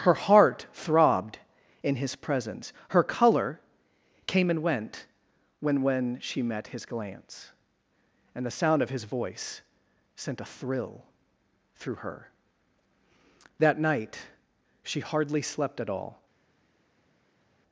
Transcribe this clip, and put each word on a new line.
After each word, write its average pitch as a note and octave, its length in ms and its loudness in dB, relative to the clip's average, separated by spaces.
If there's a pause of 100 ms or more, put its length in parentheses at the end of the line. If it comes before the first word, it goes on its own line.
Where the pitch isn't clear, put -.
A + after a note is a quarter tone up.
Her E3+ 140 6
heart F#3+ 580 6
throbbed B2+ 640 4 (460)
in C#3 120 0
his C3 200 -6
presence, A#2 560 -4 (180)
her F3 140 4
colour D3+ 560 2 (680)
came F#3 240 2
and D#3+ 100 0
went B2+ 460 -4 (520)
when C#3+ 220 0
when C3 400 0
she - 220 -6
met A2 240 -4
his - 180 -12
glance, G#2 640 -12 (880)
and B2+ 100 -6
the A#2 60 -4
sound D#3 320 2
of A2+ 80 -2
his A#2 140 -4
voice G#2+ 560 -6 (540)
sent - 240 -8
a G#2+ 60 -10
thrill A#2 600 -6 (720)
through A#2 200 -6
her. - 360 -10 (1300)
That D3+ 220 4
night D3 380 -2 (640)
she - 180 -6
hardly D3+ 400 -2
slept - 400 -6
at A2 80 -6
all. G2 320 -8 (1500)